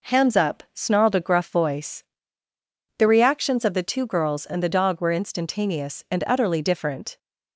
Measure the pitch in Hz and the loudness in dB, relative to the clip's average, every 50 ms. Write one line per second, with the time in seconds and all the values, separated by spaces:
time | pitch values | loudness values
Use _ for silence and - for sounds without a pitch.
0 | _ - 247 262 269 254 220 190 160 147 - _ - _ _ - - - 214 202 | _ 0 2 2 2 4 4 4 2 2 -2 _ -16 _ _ -10 -2 0 2 4
1 | 220 220 202 185 165 - 180 175 175 - - 175 165 151 143 147 156 - - - | 4 4 2 0 0 2 0 0 0 0 0 0 0 0 -2 -4 -8 -12 -16 -16
2 | _ _ _ _ _ _ _ _ _ _ _ _ _ _ _ _ _ _ _ - | _ _ _ _ _ _ _ _ _ _ _ _ _ _ _ _ _ _ _ 0
3 | 220 214 220 226 233 262 294 285 - - 254 240 - 202 175 185 180 - - 262 | 2 4 6 6 6 4 2 0 -2 -2 -2 0 0 0 0 -2 -4 -2 -4 -4
4 | 262 226 - 175 160 151 147 147 - - - 180 175 170 170 185 190 190 180 - | -4 -2 -2 0 0 0 -2 -4 -6 -6 -4 -2 -2 0 0 0 0 0 0 0
5 | 175 170 170 170 202 - - 180 170 160 - 208 208 202 175 151 143 143 - - | 0 0 0 0 -4 -6 -6 -6 -6 -6 -4 -4 -2 -2 -2 -4 -6 -8 -10 -14
6 | - _ 185 180 - - 165 - 233 185 170 156 151 185 175 - - 151 139 135 | -8 _ -4 -2 0 0 0 0 0 0 0 0 0 -2 -2 -2 -2 -6 -6 -6
7 | - - - _ _ _ _ _ _ _ _ | -10 -14 -14 _ _ _ _ _ _ _ _